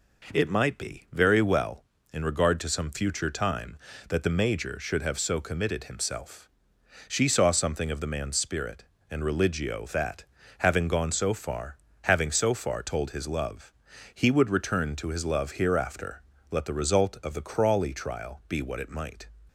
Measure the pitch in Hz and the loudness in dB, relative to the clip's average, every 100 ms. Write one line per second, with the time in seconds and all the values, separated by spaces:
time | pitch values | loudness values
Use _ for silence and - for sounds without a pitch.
0 | _ _ - 82 76 101 139 - 55 - | _ _ -2 0 2 2 2 0 -12 -12
1 | _ - 92 110 107 82 57 - _ _ | _ 4 6 6 6 4 2 -8 _ _
2 | _ 78 78 73 87 82 80 - 80 - | _ -4 -4 4 4 4 -2 -4 -4 -2
3 | 101 - 82 - 104 64 60 71 - - | -2 -2 -6 -2 -2 -2 -8 -14 -18 -20
4 | - 82 85 85 113 98 67 - - 85 | -4 0 2 2 2 0 -4 -8 -4 -2
5 | 78 73 - 82 - 78 107 76 - 64 | -2 -4 -2 -4 -4 -4 -4 -4 -8 -6
6 | - 62 62 - - _ _ _ _ - | -6 -6 -10 -20 -20 _ _ _ _ -20
7 | - - 135 - 90 87 82 78 80 73 | -8 0 2 6 6 6 0 -2 -2 -2
8 | 76 73 69 71 - 82 60 - _ _ | -4 -4 -2 -2 -2 -4 -6 -10 _ _
9 | _ 78 76 76 95 80 67 55 55 80 | _ -4 -2 2 2 2 -6 -6 -4 -4
10 | 67 - - _ - - 92 87 85 85 | -4 -8 -20 _ -20 2 2 4 2 2
11 | 80 - 98 107 - 60 67 - _ _ | 0 0 0 -2 -4 -6 -8 -14 _ _
12 | - 90 78 - 113 123 - 58 - 78 | 2 2 2 2 2 0 -4 -6 -2 -2
13 | 71 73 71 80 65 52 - _ _ - | -2 -4 -4 -2 -4 -8 -20 _ _ -20
14 | - - 120 143 120 95 - 95 76 76 | -20 2 4 6 4 2 2 0 0 -2
15 | 82 82 82 76 69 - 90 87 64 - | -4 -4 0 0 -2 0 2 2 -2 -8
16 | 50 - - _ _ 82 76 73 73 98 | -12 -12 -20 _ _ -4 -2 -2 2 4
17 | 98 - 80 82 78 - 110 107 78 67 | 4 -2 -8 -8 -4 2 4 4 0 -4
18 | 69 58 62 69 _ 78 64 64 65 78 | -8 -8 -10 -14 _ -4 -4 -6 -8 -8
19 | 76 - - - - | -8 -12 -20 -20 -20